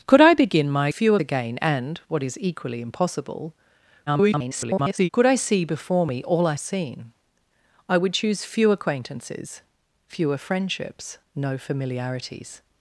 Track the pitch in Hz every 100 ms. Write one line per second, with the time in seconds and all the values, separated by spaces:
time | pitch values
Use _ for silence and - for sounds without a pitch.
0 | - 277 311 330 240 165 143 143 143 -
1 | 220 208 147 135 117 120 160 139 127 165
2 | _ 160 131 185 190 165 131 120 117 -
3 | 180 - 143 - 160 _ _ _ _ _
4 | - 147 208 202 127 - 117 - 196 196
5 | 180 - 247 262 - 190 160 156 - 180
6 | 165 127 - 165 170 143 - 196 147 -
7 | 117 _ _ _ _ _ _ _ - 185
8 | 185 - 214 202 - - 214 202 - 139
9 | 117 139 - - - - _ _ _ _
10 | _ - 151 139 - 185 190 - - -
11 | - - _ - 139 131 - 139 131 123
12 | 123 127 - - - - _ _